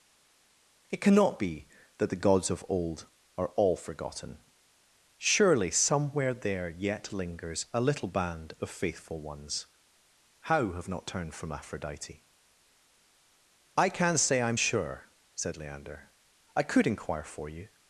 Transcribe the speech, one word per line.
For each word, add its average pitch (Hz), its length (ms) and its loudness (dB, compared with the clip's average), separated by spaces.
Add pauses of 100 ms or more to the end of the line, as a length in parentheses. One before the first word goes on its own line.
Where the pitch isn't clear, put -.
(880)
It 190 100 -4
cannot - 380 6
be 80 300 -4 (300)
that 104 120 0
the 95 140 -4
gods 95 260 8
of 87 180 -2
old 85 380 -2 (320)
are 90 180 0
all 95 180 4
forgotten; 76 680 -10 (760)
surely, 139 540 4
somewhere 143 640 2
there 95 340 -2
yet 98 420 -4
lingers 85 640 -6
a 117 80 0
little 127 280 0
band 85 520 -2
of - 80 -4
faithful - 540 -6
ones, 73 440 -8 (720)
how 131 320 0
have 87 180 -8
not 90 160 -6
turned 85 280 -6
from 80 180 -8
Aphrodite." 73 680 -10 (1600)
"I 175 100 4
can't 175 320 2
say, 127 220 2
I'm 117 160 0
sure," 82 560 -2 (240)
said 85 200 -4
Leander; 73 580 -14 (420)
"I 147 80 2
could 220 240 2
inquire 85 380 -2
for 78 220 -10
you." 82 220 -12 (220)